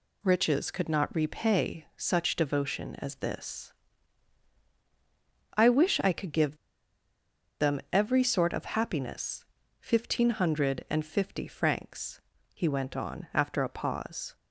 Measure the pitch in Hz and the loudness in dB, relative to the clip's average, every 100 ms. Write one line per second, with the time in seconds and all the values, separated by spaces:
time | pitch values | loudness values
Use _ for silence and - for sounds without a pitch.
0 | _ _ 190 180 - 143 - - 165 156 | _ _ 2 2 4 0 0 -4 0 0
1 | - 165 156 - 220 196 - 160 - _ | 0 0 -2 0 2 4 2 -4 -14 _
2 | - 170 - - 151 143 139 - - - | 0 0 0 0 0 0 -2 -4 -8 -8
3 | 139 - - - - - - _ _ _ | -8 -4 -4 -4 -8 -12 -16 _ _ _
4 | _ _ _ _ _ _ _ _ _ _ | _ _ _ _ _ _ _ _ _ _
5 | _ _ _ _ _ - 233 240 370 - | _ _ _ _ _ 4 4 6 4 4
6 | 196 175 175 156 147 - _ _ _ _ | 0 0 -2 2 2 0 _ _ _ _
7 | _ _ _ _ _ _ 147 147 - 196 | _ _ _ _ _ _ 0 0 0 0
8 | 214 254 247 - 170 165 - 214 240 151 | 2 2 2 2 2 0 -4 -4 -2 -2
9 | 127 - - - _ _ _ _ - 226 | -4 -6 -10 -10 _ _ _ _ 0 0
10 | - - 240 226 175 151 139 139 - 156 | 0 0 0 2 0 2 0 -2 -2 -2
11 | 156 - 190 - - - 165 131 - - | 0 -4 -2 -6 -8 -2 -2 -2 -6 -12
12 | - - _ _ _ - 160 139 131 135 | -12 -14 _ _ _ -2 0 0 -2 -4
13 | 92 65 - - 143 - 131 - 135 135 | -6 -8 -2 -2 0 -2 -4 -2 -4 -4
14 | - - - - _ | -8 -10 -12 -16 _